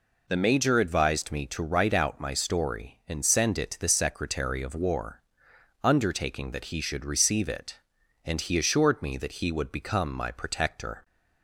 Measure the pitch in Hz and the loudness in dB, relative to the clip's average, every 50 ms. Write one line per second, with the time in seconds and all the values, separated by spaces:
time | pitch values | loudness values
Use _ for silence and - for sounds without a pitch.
0 | _ _ _ _ _ _ 92 90 95 107 131 139 127 131 127 120 107 85 85 82 | _ _ _ _ _ _ 0 2 4 4 4 4 4 4 4 4 4 4 4 4
1 | 76 76 78 76 - - - 73 71 - - - 85 76 87 87 98 107 101 90 | 4 4 4 2 -2 -4 -4 -4 -4 -4 -4 -6 -4 2 2 2 4 4 4 4
2 | 78 71 - - 71 69 69 - - - 98 87 80 69 58 53 - - - _ | 2 2 -2 -4 -8 -4 -2 -2 -2 0 0 0 0 -2 -4 -6 -10 -14 -18 _
3 | _ - 85 73 71 - - 110 113 113 92 80 71 - - - - 82 - - | _ -8 -6 -2 0 2 2 4 4 2 0 -2 -4 -6 -6 -4 0 0 2 2
4 | 85 73 - - 76 69 - - 67 64 65 65 65 67 - 80 90 92 82 64 | 2 -2 -2 -4 -6 -6 -4 -4 -2 -2 -2 -4 -4 -6 -4 -2 0 0 0 0
5 | 53 55 - _ _ _ _ _ _ _ - - _ _ _ _ - 120 143 147 | -4 -8 -12 _ _ _ _ _ _ _ -20 -20 _ _ _ _ 2 4 4 4
6 | 110 92 82 - - 67 - - 69 65 62 64 - - - 80 - - 73 67 | 2 0 0 -2 -4 -4 -4 -6 -8 -6 -8 -8 -8 -6 -6 -4 -4 -4 -6 -6
7 | 67 71 73 - - - 107 107 101 - 55 - - - - - _ _ _ _ | -4 -2 2 2 2 2 2 0 0 -2 -4 -6 -8 -14 -18 -18 _ _ _ _
8 | _ _ _ _ _ 82 82 78 - - 87 82 78 - - 147 151 151 139 - | _ _ _ _ _ -4 -4 -4 -2 0 0 2 2 2 4 4 4 4 4 2
9 | - 71 67 65 76 73 - - 95 87 80 78 71 65 - 69 - - - 101 | -2 -4 -4 -4 -6 -8 -4 -2 -2 0 0 0 -4 -4 -4 -8 -6 -2 0 0
10 | 87 73 65 64 60 60 57 - - - - - 80 - - - - 55 57 - | 0 0 -4 -4 -6 -6 -6 -8 -8 -8 -2 0 0 -2 0 -6 -10 -10 -10 -10
11 | _ _ _ _ _ _ _ _ | _ _ _ _ _ _ _ _